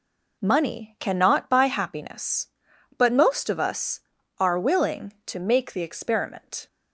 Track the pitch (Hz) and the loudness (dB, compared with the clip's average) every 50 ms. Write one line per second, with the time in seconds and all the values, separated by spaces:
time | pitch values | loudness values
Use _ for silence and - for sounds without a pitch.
0 | _ _ _ _ _ _ _ _ 208 190 226 302 302 - - - 220 - _ _ | _ _ _ _ _ _ _ _ 0 2 2 2 2 0 -4 -8 -12 -16 _ _
1 | - 208 190 180 180 196 269 - - _ 254 254 269 269 254 220 185 175 - 151 | -4 -4 2 4 4 4 4 2 2 _ 2 4 4 2 0 -4 -6 -6 -8 -12
2 | - - - - - - - - - _ _ _ _ _ _ _ _ _ _ _ | -12 -12 -14 -10 -8 -6 -6 -6 -6 _ _ _ _ _ _ _ _ _ _ _
3 | 247 233 240 254 302 494 554 - - - 185 160 151 110 - - - - - - | 2 4 6 6 4 4 4 0 -4 -4 -2 0 -2 -2 -2 -4 -6 -8 -8 -10
4 | _ _ _ _ _ _ _ _ 190 185 175 180 180 254 359 381 262 170 131 - | _ _ _ _ _ _ _ _ 0 2 2 2 2 2 2 2 2 0 -2 -6
5 | 196 202 _ _ _ - - 185 180 202 240 262 254 - - 185 170 165 - - | -10 -14 _ _ _ -10 -8 -6 0 2 0 0 0 -2 -6 -6 -6 -6 -10 -8
6 | - - 233 202 156 - - - _ _ - - - _ _ _ _ _ | -4 -2 -2 -2 -2 -6 -10 -18 _ _ -14 -14 -14 _ _ _ _ _